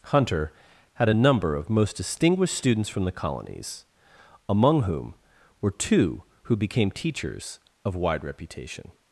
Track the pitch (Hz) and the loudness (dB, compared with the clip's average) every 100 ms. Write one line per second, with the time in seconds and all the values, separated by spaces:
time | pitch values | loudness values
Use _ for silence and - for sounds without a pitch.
0 | - 143 123 82 78 _ _ _ _ - | 2 2 2 0 -2 _ _ _ _ 0
1 | 113 110 135 123 85 73 78 107 107 - | 2 6 4 4 0 -2 0 2 2 -2
2 | 95 - 165 185 180 - 131 110 104 - | -8 0 2 2 0 0 0 0 -2 -2
3 | 92 - 80 64 50 50 - - _ _ | -4 -4 -6 -6 -10 -14 -14 -16 _ _
4 | _ - - - - 104 127 156 98 76 | _ -20 -20 -18 -2 4 4 4 0 -2
5 | 58 - _ _ _ _ 101 - - 208 | -6 -16 _ _ _ _ -4 -2 2 4
6 | 90 57 - _ - 113 104 127 98 - | 4 0 -14 _ -2 0 0 0 0 -2
7 | 165 139 76 50 - - _ _ 104 90 | -6 -6 -8 -10 -14 -18 _ _ -6 -2
8 | 87 78 71 69 82 - 64 - - _ | -2 -2 -6 -10 -14 -12 -14 -14 -18 _
9 | _ | _